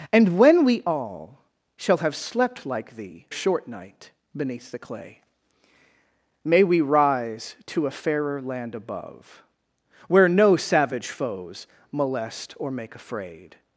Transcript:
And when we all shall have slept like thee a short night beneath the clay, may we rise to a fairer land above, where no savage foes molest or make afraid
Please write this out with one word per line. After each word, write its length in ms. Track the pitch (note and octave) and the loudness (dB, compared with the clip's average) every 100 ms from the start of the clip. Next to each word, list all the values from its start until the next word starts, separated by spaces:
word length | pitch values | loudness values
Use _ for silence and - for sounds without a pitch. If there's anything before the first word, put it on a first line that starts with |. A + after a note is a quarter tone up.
| - | 2
And 260 | A3+ G3+ F3 | 4 4 6
when 280 | C4+ F4 | 6 6
we 160 | C4 A#3 | 4 2
all 540 | F3 D3+ A2+ F2 E2 C3 _ _ _ _ | -2 -4 -6 -12 -16 -20 _ _ _ _
shall 220 | - F3+ | 0 2
have 180 | E3 - | 0 -4
slept 480 | - A3+ B3 B3 | -6 -2 -2 -4
like 320 | C#3 A#2+ A2+ A2+ | -8 -8 -8 -14
thee 300 | G2 E2 _ | -14 -16 _
a 40 | |
short 360 | - F#3+ F3 - | -4 -2 -2 -4
night 420 | A2 F#2+ _ - _ _ C#3 | -16 -16 _ -20 _ _ -8
beneath 360 | C#3 A#2+ - | -8 -8 -12
the 60 | B2 | -16
clay, 440 | - A2 F#2+ - _ _ _ _ _ _ _ _ _ _ _ _ | -12 -14 -14 -20 _ _ _ _ _ _ _ _ _ _ _ _
may 200 | D3+ F3 | 2 4
we 160 | F#3+ F3 | 4 2
rise 760 | C#3 D3 C#3+ C3 A#2 A2 - - - | 2 2 2 0 -6 -10 -14 -18 -8
to 200 | F3+ C#3 | -4 -4
a 60 | |
fairer 500 | - E3 D3+ D3 C#3+ | -4 -4 -4 -4 -6
land 320 | C3 B2+ A#2 | -8 -10 -10
above, 680 | A2 A2 F#2+ - B1 _ - _ _ _ _ _ _ - | -12 -10 -12 -12 -20 _ -20 _ _ _ _ _ _ 2
where 200 | F#3 F#3 | 6 6
no 280 | F3+ G#3 F3 | 6 6 4
savage 520 | - D#3+ C3+ B2+ - | 4 2 2 -4 -8
foes 580 | - C3 F#2+ F2 G2 - _ _ | -8 -6 -6 -12 -16 -20 _ _
molest 600 | D3 C3+ C3 A2+ - - - | -4 -2 -4 -8 -12 -16 -10
or 120 | C#3+ | -8
make 260 | B2+ A2+ A#2 | -8 -12 -18
afraid 640 | - A2+ F2+ E2 E2+ - _ | -12 -10 -10 -16 -20 -20 _